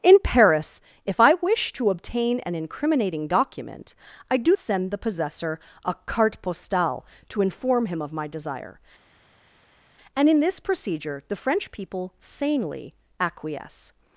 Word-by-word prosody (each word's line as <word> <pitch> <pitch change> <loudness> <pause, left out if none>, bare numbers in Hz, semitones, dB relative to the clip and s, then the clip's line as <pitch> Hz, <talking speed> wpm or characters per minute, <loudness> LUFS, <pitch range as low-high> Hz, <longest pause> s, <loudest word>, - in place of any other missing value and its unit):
In 370 +2 +11
Paris, 175 -11 +5 0.2
if 195 +1 -5
I 230 +7 +9
wish 380 +6 0
to 220 -6 +1
obtain 235 +6 -2
an 175 -8 -6
incriminating 185 - -2
document, 255 - -2 0.4
I 255 - +4
do 330 +10 +4
send 190 - 0
the 205 - -3
possessor 165 -6 -2 0.2
a 180 - -3
carte 220 -2 +1
postale 180 -1 -1 0.3
to 205 - -2
inform 240 +5 0
him 170 -4 -5
of 150 0 -8
my 155 -1 -5
desire, 150 -4 -9 1.4
and 285 +2 +5
in 310 -2 +5
this 365 +5 +2
procedure 155 - -1
the 205 - -4
French 280 - -2
people 185 -2 -9
sanely 285 -5 0 0.3
acquiesce. 155 -4 -4
195 Hz, 140 wpm, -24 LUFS, 165-255 Hz, 1.4 s, In